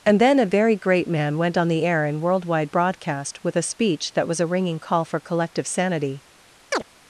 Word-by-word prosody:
And 210 -1 +5
then 265 +3 +6
a 240 - +4
very 215 +4 +4
great 185 -3 +1
man 150 -3 -1
went 170 +2 0
on 175 -1 +3
the 165 -1 +1
air 165 -3 +2
in 150 +1 -3
worldwide 170 -4 0
broadcast 175 -6 -2
with 175 0 -2
a - - +3
speech 170 -1 -1
that - - 0
was 170 +1 -2
a 170 - +1
ringing 180 -2 -2
call 170 0 0
for 165 0 -5
collective 170 +1 -3
sanity. 155 -7 -2
170 Hz, 205 wpm, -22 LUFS, 160-185 Hz, -, then